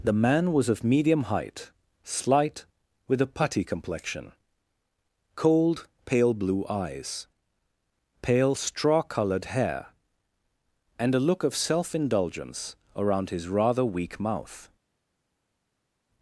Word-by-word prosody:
The 110 - +2
man 135 +11 +4
was 135 -6 +3
of 115 -2 0
medium 150 +4 +4
height, 105 -3 -5 0.3
slight, 145 +4 +1 0.4
with 130 +1 +2
a 135 - +3
putty 135 - -1
complexion; - - -7 1.0
cold, 160 0 +3 0.2
pale 120 -2 +4
blue 95 -2 -2
eyes; 90 -10 -6 1.0
pale, 130 +2 +4
straw 155 +3 +2
colored 95 -8 -2
hair, - - -2 1.1
and 125 +3 +1
a 130 +2 +3
look 180 -1 +1
of 140 -6 +1
self 165 +2 0
indulgence 95 - -2 0.2
around 95 -2 0
his 85 0 -6
rather 120 +6 +3
weak 90 -7 -4
mouth. - - -6
120 Hz, 110 wpm, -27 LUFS, 100-150 Hz, 1.1 s, man